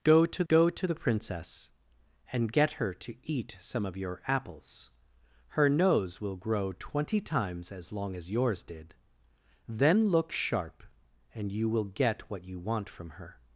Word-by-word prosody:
Go 160 +1 +9
to 175 +2 -1
go 165 +1 +7
to 180 +1 -2
the 170 -3 +1
princess, 95 - -3 0.6
and 115 -3 0
get 150 +3 +5
her 115 -10 -1
to 115 +5 -10
eat 135 -10 -4
some 105 +2 -2
of 95 -1 -7
your 95 -1 -6
apples; 125 - -3 0.6
her 145 -1 +5
nose 140 - +3
will 100 -2 -4
grow 100 0 -1
twenty 150 - -2
times 90 - -2
as 90 -2 -9
long 100 -2 -4
as 90 +2 -9
yours 115 -5 +1
did: 80 0 -14 0.7
then 155 - +5
look 165 -3 +2
sharp, 90 -8 -2 0.5
and 105 -3 -5
you 110 +2 0
will 110 -1 +1
get 110 +3 0
what 100 -4 -7
you 90 0 -10
want 110 +3 -3
from 85 -1 -12
her." 90 +2 -15
110 Hz, 170 wpm, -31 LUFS, 90-145 Hz, 0.7 s, Go